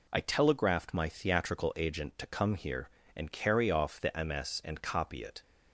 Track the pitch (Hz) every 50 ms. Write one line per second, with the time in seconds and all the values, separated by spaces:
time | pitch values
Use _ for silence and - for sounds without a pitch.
0 | _ _ - 92 - - - - 147 151 147 131 - 98 87 85 - - - 90
1 | 80 78 - - - 95 90 87 - - - - - 80 - - 82 80 78 82
2 | 78 69 - - - - - - 101 104 104 90 - 78 64 64 - - - _
3 | _ - _ - 82 78 - - - 107 107 117 120 104 82 78 76 73 - -
4 | - 76 - 80 80 78 73 71 67 - - - - - 78 - - - - 87
5 | 80 - - 62 53 - - - _ _ _ _ _ _